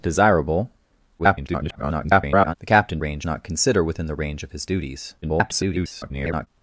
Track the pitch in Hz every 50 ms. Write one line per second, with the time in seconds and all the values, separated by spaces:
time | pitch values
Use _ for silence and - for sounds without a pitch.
0 | - 90 78 90 101 107 98 82 71 73 80 87 123 - _ _ _ _ _ _
1 | _ _ _ _ 82 98 95 - 71 - 85 - 76 78 - - - 76 80 76
2 | - 78 95 95 - 71 82 98 98 - 82 _ - - 107 107 101 - 90 78
3 | 78 73 73 73 - 85 76 73 - - 85 76 - 139 120 98 82 80 80 -
4 | 80 78 76 71 76 73 73 71 - 71 - 76 - - 92 92 73 67 67 -
5 | - - - _ - 78 78 80 - - - - 92 98 80 90 90 - - -
6 | - - 69 69 69 82 85 76 - _ _ _